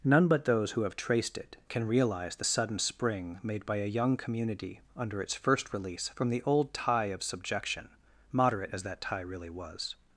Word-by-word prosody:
None 150 +6 +8
but 155 -3 +4
those 110 -4 +3
who 115 - 0
have 100 -3 -2
traced 115 -2 +1
it - - -12
can 120 -2 -1
realize 110 -7 +2
the - - -4
sudden - - +2
spring 95 -7 -1
made 105 -3 -4
by 105 -1 -1
a 100 - -1
young 120 +5 +2
community 110 -6 -4 0.2
under 105 -5 -4
its - - -2
first 135 -4 +2
release 95 -3 -4
from 130 -2 -1
the 120 +1 0
old 145 0 +3
tie 120 -3 +2
of 95 -3 -5
subjection, - - -3 0.4
moderate 125 -6 +3
as 95 -2 -5
that 95 -3 -8
tie 105 -4 -3
really 90 -2 -9
was. 85 -2 -7
110 Hz, 195 wpm, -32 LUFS, 95-125 Hz, 0.4 s, None